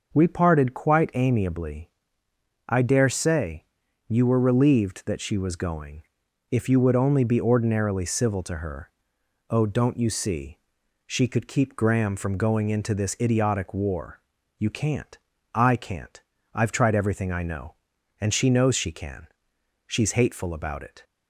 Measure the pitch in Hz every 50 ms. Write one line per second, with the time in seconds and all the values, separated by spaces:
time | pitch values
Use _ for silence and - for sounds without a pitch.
0 | _ _ - 143 165 175 - - 175 175 170 147 135 123 - - - 156 151 160
1 | 160 - - 127 127 131 123 110 95 90 82 85 82 76 73 76 80 _ _ _
2 | _ _ _ _ _ _ _ _ _ _ _ _ _ - 117 127 127 117 135 135
3 | 135 127 - - - 160 165 151 113 82 78 76 _ _ _ _ _ _ _ _
4 | _ _ 110 120 123 123 127 127 123 127 123 123 139 151 143 117 101 95 - -
5 | _ - 101 - - - 110 98 92 92 87 - 95 87 82 78 76 73 73 78
6 | - _ _ _ _ _ _ _ _ _ 127 117 - - 131 131 123 127 123 123
7 | 131 139 143 139 127 113 120 117 85 113 123 123 117 117 110 110 107 104 98 95
8 | 90 82 - - 123 117 101 95 85 - 90 78 85 78 71 69 78 _ _ _
9 | _ _ _ _ _ _ _ _ _ _ 113 113 110 104 98 120 120 123 - -
10 | 120 113 - - - 107 90 73 67 69 - _ _ _ _ _ _ _ _ _
11 | _ _ - - 131 120 - 120 - - - 143 135 131 - - 110 110 113 113
12 | 110 101 98 95 - 101 98 92 110 110 110 110 107 107 107 107 104 - 107 98
13 | 101 95 - _ 120 117 117 107 107 107 104 98 92 - - 95 101 101 92 82
14 | 60 57 - _ _ _ _ _ _ _ _ _ 107 107 - - - 151 147 87
15 | - _ - _ _ _ _ _ _ _ - 110 120 127 123 113 - - 92 76
16 | 58 - _ - _ _ _ _ _ _ _ 104 113 113 - - 127 113 104 104
17 | 101 104 95 - 98 92 87 87 87 85 82 71 62 80 _ _ _ _ _ _
18 | _ _ _ _ 101 107 - - - 131 123 123 127 135 123 - - 90 80 -
19 | 82 73 64 - 78 _ _ _ _ _ _ _ _ _ _ _ _ _ - -
20 | 110 - - 120 123 113 - - 95 87 82 78 82 78 71 71 67 - _ -
21 | - _ _ _ _